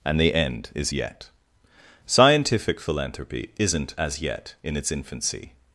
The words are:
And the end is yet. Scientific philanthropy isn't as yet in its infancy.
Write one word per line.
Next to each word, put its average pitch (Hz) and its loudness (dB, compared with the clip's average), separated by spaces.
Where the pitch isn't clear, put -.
And 76 0
the 82 4
end 67 -2
is 73 -4
yet. - -6
Scientific 131 4
philanthropy 69 -6
isn't 85 0
as 76 -2
yet - -6
in 76 -4
its - -4
infancy. - -6